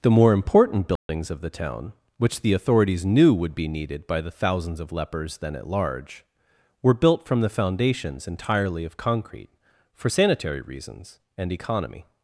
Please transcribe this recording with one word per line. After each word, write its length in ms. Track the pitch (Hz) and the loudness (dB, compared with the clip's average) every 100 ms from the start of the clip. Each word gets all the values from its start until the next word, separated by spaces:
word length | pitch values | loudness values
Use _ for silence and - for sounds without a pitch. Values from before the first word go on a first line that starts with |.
The 80 | 123 | 6
more 220 | 113 113 | 8 8
important 540 | 101 - 202 240 98 92 | 6 4 4 4 0 -2
buildings 420 | 87 - 80 - | -4 -2 -6 -6
of 120 | 78 | -8
the 100 | 82 | -8
town 420 | - 80 57 82 - _ _ | -8 -8 -8 -12 -16 _ _
which 240 | 120 - | -2 0
the 120 | 113 | 0
authorities 520 | 95 - 113 101 87 | 2 4 4 4 2
knew 300 | 95 117 165 | 2 6 6
would 180 | 98 85 | 6 0
be 140 | 78 80 | -4 -4
needed 400 | 78 76 73 - | -4 -6 -10 -4
by 120 | 82 | -4
the 120 | 80 | -4
thousands 480 | - 95 92 85 82 | -2 -2 0 -4 -8
of 120 | 80 | -6
lepers 460 | 82 76 82 78 - | -6 -6 -6 -8 -8
then 180 | 78 | -8
at 120 | 71 53 | -8 -6
large, 560 | 98 80 64 71 - _ _ _ _ _ _ | -4 -2 -6 -12 -20 _ _ _ _ _ _
were 100 | 127 | 2
built 320 | 120 165 165 | 4 4 2
from 160 | - 123 | 0 0
the 80 | 110 | 0
foundations 760 | - 95 92 127 127 82 67 - | 0 -2 0 -2 -2 -6 -10 -10
entirely 580 | 85 - 104 98 82 | -10 -2 0 0 -4
of 100 | 82 | -8
concrete, 540 | - - 117 104 53 - _ _ _ _ | -6 -2 -2 -6 -18 -20 _ _ _ _
for 160 | _ 120 | _ -4
sanitary 540 | - 202 147 85 69 | 2 2 0 -4 -6
reasons 600 | 60 67 - 52 95 _ _ - | -10 -14 -14 -18 -20 _ _ -8
and 120 | 90 | -6
economy. 540 | 90 - 110 65 50 - _ | -6 -4 -6 -6 -12 -20 _